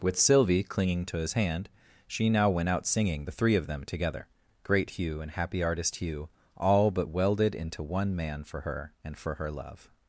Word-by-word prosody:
With 95 0 0
Sylvie 120 -10 +7
clinging 90 -3 -1
to 85 - -5
his 80 -1 -2
hand, 95 -4 -1 0.4
she 110 0 0
now 105 -2 +5
went 85 -2 0
out 90 - 0
singing 90 -10 +1
the - - -7
three 115 -2 +3
of 90 -7 0
them 75 -2 -6
together, - - -5 0.4
great 100 -1 +2
Hugh 80 -4 -5
and 80 -1 -9
happy 85 +2 -3
artist 85 0 0
Hugh 75 -3 -6 0.3
all 100 +2 +5
but 90 -3 -2
welded 100 +5 +2
into 80 -1 -7
one 95 +4 -2
man 75 -3 -5
for 75 - -10
her - - -7
and 75 -1 -11
for - - -5
her 75 -1 -5
love. 70 -4 -12
90 Hz, 200 wpm, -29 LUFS, 80-100 Hz, 0.4 s, Sylvie